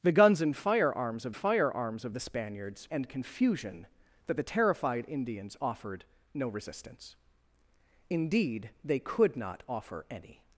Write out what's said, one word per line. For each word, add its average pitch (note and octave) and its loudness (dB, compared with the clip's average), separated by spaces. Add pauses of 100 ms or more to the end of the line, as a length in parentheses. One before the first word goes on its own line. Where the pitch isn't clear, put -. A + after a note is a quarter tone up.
The F3 6
guns G3 8
and D3+ 2
firearms B2+ 0
of A2+ -6
firearms B2+ 0
of A2+ -6
the B2 -6
Spaniards G2+ -8
and C#3 -4
confusion B2+ -2 (400)
that E3 0
the D3 -2
terrified D#3+ 0
Indians A2+ -6
offered A2 -6 (300)
no C3+ -4
resistance. - -10 (920)
Indeed, D#3+ 0 (140)
they C#3+ 0
could - 2
not F#2+ -6
offer G#2+ -6
any. G2+ -14 (140)